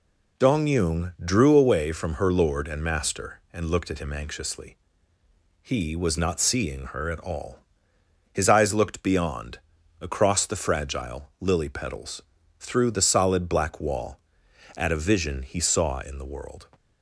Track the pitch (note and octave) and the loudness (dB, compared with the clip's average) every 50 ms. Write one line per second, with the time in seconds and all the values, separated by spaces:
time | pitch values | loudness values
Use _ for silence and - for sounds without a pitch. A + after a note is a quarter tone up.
0 | _ _ _ _ _ _ _ _ C3 C3 D3 D#3 D3+ D3 C#3 B2 F#2 E2 E2 E2+ | _ _ _ _ _ _ _ _ 4 4 6 4 2 2 2 2 2 2 0 -2
1 | F2 F2+ - - F2+ E2+ F#2+ G#2+ C3 D3 D3+ D3 C3+ B2+ A2 E2 D2+ D#2 E2 - | -4 -6 -8 -10 -4 2 4 6 8 8 8 8 8 6 4 2 2 -2 -4 -4
2 | - E2 D2 - G2 F#2 F2+ F2+ E2+ D2+ C#2 C#2+ D2 D2+ D2+ D2+ D#2 E2 D#2+ D#2 | -4 -6 -2 0 0 2 4 4 2 2 0 -4 -6 -6 -6 -4 -4 -2 -2 -2
3 | - - - - A1+ - - _ _ _ - F2 E2+ D#2+ E2 E2+ D2+ - D#2+ C#2+ | -4 -4 -6 -6 -12 -14 -14 _ _ _ -10 -8 -4 -2 -2 -2 -2 -4 -10 -8
4 | D#2 C#2+ D2 D2 D2+ D2+ - - - - - - - - _ _ _ _ _ _ | -8 -8 -8 -8 -8 -10 -10 -10 -10 -10 -10 -12 -14 -20 _ _ _ _ _ _
5 | _ _ _ _ _ _ _ _ _ _ _ _ _ - C3+ A2+ E2 D#2 D#2+ F2 | _ _ _ _ _ _ _ _ _ _ _ _ _ -4 -4 -2 -2 -4 -4 -2
6 | F2+ E2+ D#2 E2+ E2+ E2 D#2+ - - - - B2+ G2+ D2+ C2+ C2+ C2+ C2 - C2 | -2 -2 0 0 -2 -2 -2 0 -2 0 0 0 -2 -4 -6 -10 -12 -10 -10 -8
7 | D2+ E2+ E2 - - F#2+ E2 C#2+ - - - - _ _ _ _ _ _ _ _ | -6 -6 -8 -8 -8 -8 -8 -8 -10 -14 -18 -20 _ _ _ _ _ _ _ _
8 | _ _ _ _ _ _ _ - F#2+ G2+ G#2 G#2+ G#2+ G2+ G#2 G#2+ G#2 - - - | _ _ _ _ _ _ _ 0 4 6 8 8 6 4 4 2 0 0 -2 -4
9 | - F#2+ F#2 F2+ F2 D#2+ C2 A1+ A1 A#1 - - _ _ _ _ _ _ _ _ | 0 2 2 2 2 0 -4 -8 -12 -14 -16 -18 _ _ _ _ _ _ _ _
10 | - F2 - - G#2+ G2 G2+ - - - G#2+ G2 - - F2 D2+ D2 C#2 - C#2+ | -10 -10 2 4 4 4 4 2 0 -2 -4 -4 -2 -2 -2 -2 -2 -4 -6 -8
11 | B1 A#1+ A#1+ C#2+ C#2+ _ _ _ F#2 F#2+ F#2 E2 D2+ C#2+ - - - C2 - G#1 | -8 -8 -12 -14 -14 _ _ _ 0 2 2 2 0 -4 -6 -8 -8 -8 -10 -10
12 | - - - - _ _ _ _ _ _ _ _ - - - B2+ B2 A#2+ G#2+ G2+ | -12 -14 -14 -14 _ _ _ _ _ _ _ _ -16 -4 0 0 0 2 0 0
13 | F#2 - - G#2 F#2 F#2+ F#2+ F2+ F2+ E2 E2+ E2 D2+ D2 - - D#2 D2 C#2 A#1+ | 0 2 4 4 4 4 2 2 0 2 0 0 0 0 -6 -6 -4 -4 -4 -4
14 | A#1 A1+ - _ _ _ _ _ _ _ _ _ - - - - E2+ D#2+ D#2+ D#2 | -6 -10 -12 _ _ _ _ _ _ _ _ _ -20 -20 -8 -4 -2 -2 -2 -2
15 | D2+ F#2+ A2 F#2 D#2+ D2+ C#2 C2+ C2 - - F2 - - - F#2+ E2 D2 C2 B1+ | 2 2 2 2 2 -4 -6 -8 -8 -6 -4 -2 -2 0 0 0 0 0 -2 -6
16 | - C#2+ C#2 C#2 C2+ C2+ C#2+ C#2 - - - - - _ _ _ _ _ _ _ | -10 -12 -12 -12 -12 -10 -10 -12 -12 -14 -16 -18 -20 _ _ _ _ _ _ _